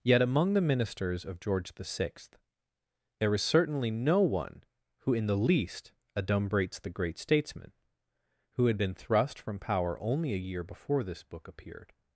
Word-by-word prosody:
Yet 125 0 +7
among 145 +10 +3
the 200 - +5
ministers 105 - -1
of 95 -2 -9
George 95 -2 -3
the - - -10
Sixth. - - -6 0.8
there 105 -1 +2
is 100 - 0
certainly 150 -8 +3
no 145 - +3
one 185 -7 0 0.4
who 130 - +1
in 115 -2 0
the 100 -1 +2
least 125 - +1 0.2
adumbrates 100 -1 0
the - - -7
great 85 -2 -4
statesman 150 -1 0 0.8
who 125 - +3
had 115 -4 +2
been 95 -3 -1
thrust 110 - +1
from 105 -2 -8
power 90 -5 -1
only 135 +4 -1
a 95 -1 -4
year 90 -2 -5
before 140 +10 -2
this 90 -3 -9
book - - -15
appeared. - - -16
110 Hz, 170 wpm, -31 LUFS, 95-135 Hz, 0.8 s, Yet